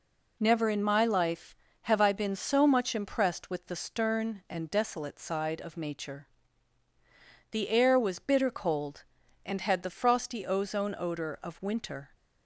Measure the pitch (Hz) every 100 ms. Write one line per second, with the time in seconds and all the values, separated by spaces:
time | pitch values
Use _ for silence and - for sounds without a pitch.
0 | _ _ _ _ 214 226 226 208 208 208
1 | 233 196 165 170 - - _ _ - 208
2 | 202 202 202 196 - 277 294 254 247 220
3 | 202 - 190 - - 180 - 175 - -
4 | 220 220 220 202 _ 165 165 202 214 -
5 | 147 - - 160 156 160 165 170 151 147
6 | - 139 - _ _ _ _ _ _ _
7 | _ _ - - _ 220 208 226 254 254
8 | 214 180 - 269 254 - 180 151 143 -
9 | - _ _ _ - 190 214 185 180 -
10 | 247 240 - 233 175 190 202 208 208 -
11 | 175 170 160 - 175 - 196 220 - 139
12 | 139 _ _ _